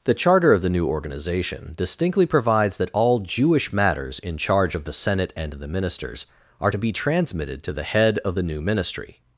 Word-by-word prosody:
The - - +3
charter 180 -1 +5
of - - +4
the 90 - +1
new 90 -2 0
organization 80 +3 -4
distinctly 170 - +1
provides 110 - +2
that 90 - -2
all 120 +1 +3
"Jewish 130 - +1
matters 90 -10 0
in 85 -2 -8
charge 95 +2 +1
of 85 -4 -6
the - - -8
Senate 95 -3 -1
and 80 -2 -7
the 70 0 -12
Ministers" 90 +3 -5 0.4
are - - +3
to - - -1
be 110 +2 -2
transmitted 140 - -2
to - - -5
the - - -6
head 110 0 +2
of 95 -2 -4
the 95 - -1
new 80 -3 -5
Ministry. 100 +2 -3
95 Hz, 200 wpm, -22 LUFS, 85-115 Hz, 0.4 s, charter